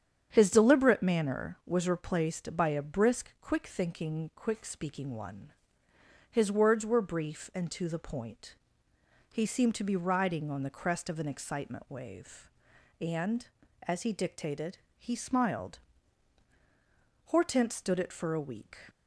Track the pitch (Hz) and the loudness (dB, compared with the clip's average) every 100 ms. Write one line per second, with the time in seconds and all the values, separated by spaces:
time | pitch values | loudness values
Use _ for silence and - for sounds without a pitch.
0 | _ _ _ - 208 226 226 285 262 214 | _ _ _ 6 8 8 8 8 8 4
1 | 180 170 147 110 82 175 - 175 175 175 | 2 0 -2 -4 -8 -12 -2 0 2 -2
2 | - 180 160 - - 165 165 147 147 185 | 0 0 0 -4 -8 -2 0 0 -4 2
3 | 220 247 - _ - 320 - - 170 - | 2 2 -8 _ -4 -4 -4 -4 -4 -4
4 | 156 156 160 - - 143 - - 151 - | -6 -4 -8 -6 -6 -4 -8 -10 -10 -8
5 | 139 113 101 101 147 _ _ _ _ _ | -8 -8 -10 -12 -18 _ _ _ _ _
6 | - - _ 233 208 208 214 220 214 233 | -20 -20 _ 0 2 4 6 4 2 0
7 | 185 165 156 156 - 185 170 - 170 160 | 2 -4 -4 -8 -10 -6 -6 -4 -4 -4
8 | - 143 113 - - - _ _ _ _ | -6 -8 -8 -12 -20 -20 _ _ _ _
9 | _ _ _ - 220 - 240 - 202 190 | _ _ _ -2 -2 2 2 2 -2 0
10 | 175 185 190 160 151 139 135 - 180 170 | 2 2 2 0 -4 -4 -4 -2 -2 0
11 | - 160 147 135 - 143 - - - 131 | -4 -4 -4 -6 -6 -6 -6 -12 -12 -12
12 | 123 92 - - - _ _ - _ _ | -12 -14 -16 -20 -20 _ _ -20 _ _
13 | 165 165 175 240 - _ _ _ - 175 | -4 -2 -2 -4 -6 _ _ _ -6 -2
14 | 233 202 180 - 156 143 160 - _ _ | -4 -2 -4 -4 -8 -6 -8 -10 _ _
15 | - 240 - 254 233 110 90 - _ _ | -8 -8 0 0 2 -2 -8 -14 _ _
16 | _ _ _ _ _ _ _ _ _ _ | _ _ _ _ _ _ _ _ _ _
17 | _ _ - 330 339 262 240 - - 180 | _ _ 2 2 4 2 0 -2 -2 -2
18 | 170 - 165 160 143 107 - - - _ | -2 -4 -2 -2 -4 -12 -14 -20 -20 _